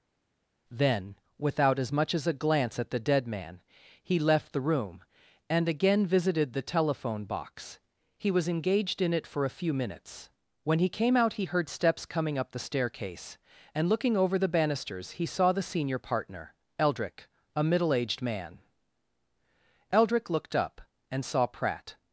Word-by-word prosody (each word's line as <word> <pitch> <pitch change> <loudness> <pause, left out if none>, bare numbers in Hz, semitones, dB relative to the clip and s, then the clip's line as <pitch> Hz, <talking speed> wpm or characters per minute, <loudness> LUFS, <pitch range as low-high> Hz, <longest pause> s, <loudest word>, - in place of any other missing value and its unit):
Then, 115 -7 0 0.2
without 140 -2 +3
as 130 +1 -2
much 155 +4 +1
as 170 0 -1
a 165 - +3
glance 140 -5 +1
at 120 - -4
the 125 - -1
dead 135 0 +2
man, 90 -5 -8 0.4
he 180 -2 +1
left 155 0 +3
the 140 - -2
room, 110 - -1 0.5
and 165 +1 +2
again 195 +6 +4
visited 175 -7 +2
the 135 - -2
telephone 130 -9 -1
box. - - -9 0.4
He 200 - 0
was 180 -2 +2
engaged 185 +3 +1
in 170 -2 +2
it 165 - -1
for 140 -1 -1
a - - -1
few 165 +2 -3
minutes. 120 - -6 0.3
When 160 +2 +2
he 185 +1 +3
came 235 +7 +2
out 230 -2 +4
he 195 - -2
heard 175 -4 -1
steps 165 -2 +1
coming 155 -4 -2
up 130 - -3
the 125 - -7
staircase, 115 - -4 0.4
and 155 +3 +1
looking 225 +2 +2
over 190 0 +3
the 190 0 +2
banisters 145 - -1
he 170 - -3
saw 185 +1 +3
the 195 +1 -1
senior 145 -9 -2
partner, - - -5 0.2
Eldrick, - - -1 0.3
a 150 - +1
middle 165 -1 +3
aged 120 -4 0
man. 105 -9 -5 1.3
Eldrick 225 +1 +4
looked 160 -2 -2
up, - - -1 0.3
and 130 -1 -3
saw 125 -3 +2
Pratt. - - -5
155 Hz, 170 wpm, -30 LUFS, 130-180 Hz, 1.3 s, again